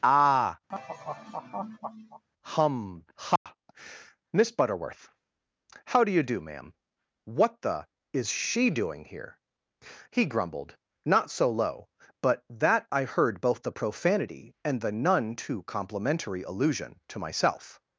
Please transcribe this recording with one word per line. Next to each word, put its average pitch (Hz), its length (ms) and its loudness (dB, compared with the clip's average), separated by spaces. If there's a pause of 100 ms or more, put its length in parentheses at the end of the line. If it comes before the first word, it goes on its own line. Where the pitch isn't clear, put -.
"Ah! 131 540 6 (1800)
hum! 113 640 -2 (100)
ha! - 380 -2 (800)
Miss 226 180 4
Butterworth. 98 560 -2 (800)
How 247 180 4
do 208 80 2
you 175 100 6
do, 117 200 -2
ma'am? 73 320 -14 (500)
What 175 380 0
the 82 240 -2 (260)
is 120 160 -2
she - 420 0
doing 85 360 -4
here?" - 340 -14 (720)
he 240 160 0
grumbled, 85 500 -4 (300)
not 190 240 2
so 135 200 2
low 101 380 -2 (320)
but 123 300 2
that 156 420 2
I 139 140 0
heard 120 340 0
both 123 220 0
the 107 100 -6
profanity 110 920 -2
and 131 160 0
the 110 100 -2
none 120 460 0
too 110 260 -6
complimentary 101 800 -4
allusion 95 640 -2
to - 140 -12
myself. - 600 -2 (200)